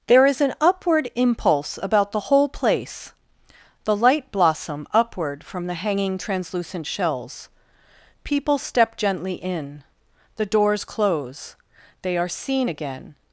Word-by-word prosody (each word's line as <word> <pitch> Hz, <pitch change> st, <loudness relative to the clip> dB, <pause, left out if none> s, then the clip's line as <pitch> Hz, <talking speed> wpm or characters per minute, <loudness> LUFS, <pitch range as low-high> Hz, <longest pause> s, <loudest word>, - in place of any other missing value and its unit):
There 255 Hz, +2 st, +9 dB
is 275 Hz, 0 st, +2 dB
an 275 Hz, -2 st, +2 dB
upward 325 Hz, -5 st, +3 dB
impulse 235 Hz, -12 st, +1 dB
about 200 Hz, 0 st, +2 dB
the 215 Hz, -, -2 dB
whole 280 Hz, +7 st, +4 dB
place: -, -, -2 dB, 0.7 s
the 215 Hz, -, +2 dB
light 255 Hz, +5 st, +3 dB
blossom 155 Hz, -5 st, +1 dB
upward 175 Hz, -10 st, 0 dB
from 180 Hz, -1 st, -7 dB
the 180 Hz, -, -4 dB
hanging 195 Hz, +1 st, -1 dB
translucent 180 Hz, -3 st, -5 dB
shells: 150 Hz, -9 st, -4 dB, 0.7 s
people 290 Hz, 0 st, +1 dB
step 230 Hz, -4 st, +1 dB
gently 190 Hz, -3 st, -1 dB
in, 150 Hz, -6 st, -7 dB, 0.5 s
the 215 Hz, -, 0 dB
doors 210 Hz, 0 st, +2 dB
close, 155 Hz, -, -3 dB, 0.5 s
they 180 Hz, -1 st, -2 dB
are 175 Hz, +1 st, -1 dB
seen 265 Hz, +8 st, -1 dB
again. 145 Hz, -, -7 dB
200 Hz, 130 wpm, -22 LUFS, 170-245 Hz, 0.7 s, There